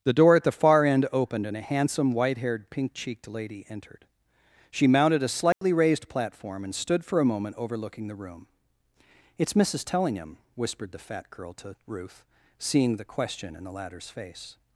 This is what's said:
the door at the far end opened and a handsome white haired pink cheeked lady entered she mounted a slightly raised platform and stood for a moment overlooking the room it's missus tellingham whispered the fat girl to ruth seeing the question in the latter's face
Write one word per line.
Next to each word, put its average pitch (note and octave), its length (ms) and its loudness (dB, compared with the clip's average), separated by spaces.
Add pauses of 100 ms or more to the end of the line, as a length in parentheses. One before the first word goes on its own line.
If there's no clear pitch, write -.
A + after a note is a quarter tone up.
the C3 100 2
door D#3+ 220 10
at E3 80 4
the C#3+ 80 2
far D#3 320 6
end C3+ 280 4
opened B2 340 -2
and G#2 100 -8
a A2 60 -10
handsome C#3 500 0
white B2 280 0
haired A#2 320 -6
pink C3+ 220 -4
cheeked - 340 -12
lady G#2+ 420 -10
entered - 360 -14 (680)
she - 160 2
mounted C#3+ 340 6
a C3 60 -2
slightly F3+ 460 0
raised D#3+ 360 2
platform G2+ 540 -6
and F#2+ 100 -8
stood E3+ 320 -4
for F3+ 140 0
a D3 60 4
moment G#2 320 -2
overlooking A2 500 -8
the G#2 80 -10
room F2+ 320 -14 (880)
it's - 180 -2
missus G3+ 280 2
tellingham G#2 560 -4 (160)
whispered A2+ 360 -6
the E2+ 140 -16
fat G2 240 -12
girl F2 260 -14
to G2 200 -16 (100)
ruth F#2+ 400 -12 (320)
seeing B2+ 380 2
the G2+ 100 -12
question G2+ 500 -8
in F2 80 -16
the F#2+ 80 -12
latter's F2+ 380 -12
face - 460 -16 (200)